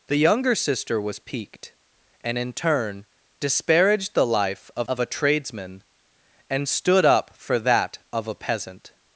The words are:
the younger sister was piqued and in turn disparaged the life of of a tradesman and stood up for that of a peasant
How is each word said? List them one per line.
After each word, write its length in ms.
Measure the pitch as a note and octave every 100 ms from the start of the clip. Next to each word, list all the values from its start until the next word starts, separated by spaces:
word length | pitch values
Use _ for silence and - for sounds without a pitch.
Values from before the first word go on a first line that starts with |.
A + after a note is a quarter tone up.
| -
the 100 | C#3+
younger 380 | D3+ A3+ C4
sister 440 | - - B2+ - A2+
was 200 | G#2 G2+
piqued 540 | - B2 G2+ - - _ _ _ _ _
and 140 | A#2 B2
in 160 | B2
turn 520 | - E3 C#3+ A2 G2 G#2 _ _ _
disparaged 720 | C#3+ - - E3 G3 G#3+ F#3+
the 120 | -
life 440 | B2 A2 G2 G2 -
of 140 | - A#2
of 120 | B2
a 60 |
tradesman 800 | A#2+ - C#3+ D3+ C#3 A2 F#2 F#2+ _ _ _ _ _ _ _
and 180 | C3+ C#3+
stood 380 | - - F#3+
up 260 | D#3 A#2 -
for 240 | _ - B2
that 380 | A#2 A#2 F#2 - _
of 160 | A#2 A2
a 80 |
peasant 560 | G#2 - A2 G2+ F#2 - _ _